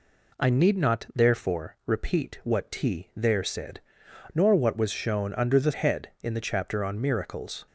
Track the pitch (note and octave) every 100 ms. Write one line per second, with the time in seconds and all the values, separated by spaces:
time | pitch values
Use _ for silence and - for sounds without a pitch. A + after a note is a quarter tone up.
0 | _ _ _ - B2+ B2 F3+ G3 C3+ A2+
1 | - - A#2+ A#2 - F2 E2 _ - A2+
2 | - E3+ - - A#2+ A2 - - C3 E2+
3 | - - A2+ G#2 F#2 - D2+ - _ _
4 | - - - D#3 G3+ F#3+ A#2+ G#2 A2 -
5 | A#2 G#2+ G2+ G2+ A#2+ C3+ D3 - D3 E2
6 | - _ A#2 A2+ - G2+ - G#2+ G2 G2+
7 | C3+ A2+ - E2 B1+ - -